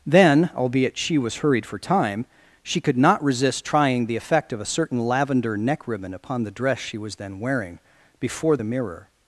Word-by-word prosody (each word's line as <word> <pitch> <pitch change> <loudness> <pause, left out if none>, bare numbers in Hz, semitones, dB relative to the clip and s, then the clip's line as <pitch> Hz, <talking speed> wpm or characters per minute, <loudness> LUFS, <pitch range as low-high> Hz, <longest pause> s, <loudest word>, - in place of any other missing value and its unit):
Then, 165 0 +7
albeit 130 +1 0
she 165 - 0
was 115 -6 -2
hurried 135 -7 +1
for - - -9
time, 105 +4 0 0.4
she 175 - -2
could 145 -4 0
not 185 +6 +5
resist 135 -2 +1
trying 135 -5 +2
the 115 0 -3
effect 150 +4 0
of 115 - -7
a - - -9
certain 150 -1 -1
lavender 125 -2 0
neck 135 +9 -2
ribbon 95 -5 -7
upon 120 +6 -5
the 105 - -7
dress 125 +3 -1
she 115 - -7
was 105 -2 -9
then 100 -1 -12
wearing, 115 - -4 0.4
before 160 -2 0
the 115 - -4
mirror. 120 +1 -6
125 Hz, 195 wpm, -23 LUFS, 110-145 Hz, 0.4 s, Then